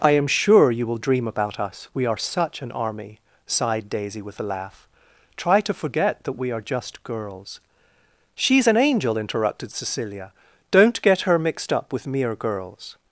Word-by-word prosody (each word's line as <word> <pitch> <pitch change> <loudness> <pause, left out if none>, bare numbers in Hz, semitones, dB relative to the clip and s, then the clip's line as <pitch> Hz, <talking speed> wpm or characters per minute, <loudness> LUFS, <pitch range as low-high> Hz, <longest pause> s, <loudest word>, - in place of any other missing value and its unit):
"I 150 - +7
am 145 -1 +4
sure 205 - +6
you 120 0 -3
will 115 0 -3
dream 125 +1 0
about 105 -1 -3
us 100 -2 -7
we 130 -2 -1
are 110 -2 -1
such 165 - -3
an 125 -2 -9
army," 110 -2 -6 0.3
sighed 110 -2 -1
Daisy 105 +1 -6
with 100 0 -14
a - - -3
laugh. 95 -1 -8 0.5
"Try - - +4
to - - -3
forget - - -2
that - - -5
we 125 0 -5
are 115 - -4
just 125 +3 -7
girls" 100 -5 -9 0.7
"She's 260 -2 +4
an 225 0 +6
angel," 230 - +3
interrupted 110 0 -3
Cecilia. 100 -3 -6 0.4
"Don't 215 +5 +6
get 190 -3 +5
her 175 -2 +3
mixed 160 0 -2
up - - -3
with 130 - -5
mere 130 -5 -2
girls." 100 -5 -7
115 Hz, 180 wpm, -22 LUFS, 105-145 Hz, 0.7 s, I